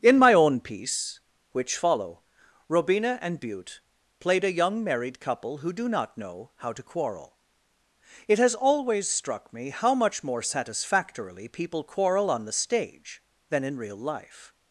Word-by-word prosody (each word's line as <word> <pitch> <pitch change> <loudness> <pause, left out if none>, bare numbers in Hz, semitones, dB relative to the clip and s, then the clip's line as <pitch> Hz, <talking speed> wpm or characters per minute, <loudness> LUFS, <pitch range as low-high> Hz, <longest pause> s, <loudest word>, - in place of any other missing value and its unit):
In 245 +3 +9
my 255 -2 +11
own 150 - +6
piece, - - -4 0.3
which 125 0 -2
follow, 85 - 0 0.4
Robina 190 +10 +2
and 175 -2 -5
Bute 105 -8 -10 0.4
played 185 +2 +2
a 195 - +3
young 180 +6 +1
married 125 - -3
couple 150 - -5
who 170 +5 -5
do 240 +4 -4
not 210 - -2
know - - -13
how - - -6
to - - -12
quarrel. - - -7 0.9
It 210 - +5
has 245 -2 +5
always 260 -7 +2
struck - - -2
me 125 +4 -9
how 235 - +2
much 225 -6 +1
more 120 -2 -4
satisfactorily 95 +2 -2
people 170 -2 -6
quarrel 195 +4 +1
on 110 -2 -1
the 110 - -11
stage 235 -1 -2 0.3
than 145 -4 0
in 135 +1 -5
real 105 -4 -9
life. 150 +8 -9
175 Hz, 160 wpm, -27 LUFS, -, 0.9 s, my